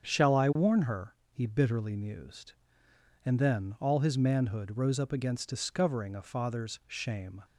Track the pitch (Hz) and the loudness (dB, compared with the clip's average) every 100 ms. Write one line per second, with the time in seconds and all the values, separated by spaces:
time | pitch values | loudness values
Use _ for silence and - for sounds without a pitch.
0 | - - 143 135 135 151 196 226 131 101 | -4 4 6 6 4 4 4 4 2 -2
1 | 90 _ _ - 117 107 131 117 107 101 | -6 _ _ -6 -2 2 2 2 -2 -4
2 | 104 101 67 - - _ _ _ _ _ | -6 -8 -14 -18 -20 _ _ _ _ _
3 | _ _ - 123 139 113 95 107 139 147 | _ _ -2 2 4 2 -2 -4 0 2
4 | 156 131 131 135 123 104 98 107 131 135 | 2 2 2 4 0 -2 -6 -2 0 0
5 | 135 139 127 123 - 127 - - 180 123 | -2 -4 -2 -4 -6 -8 -6 -2 0 0
6 | 101 101 - 127 120 117 113 - _ - | -6 -8 -8 -4 -4 -4 -8 -12 _ -8
7 | - 104 92 95 - | -6 -6 -8 -14 -18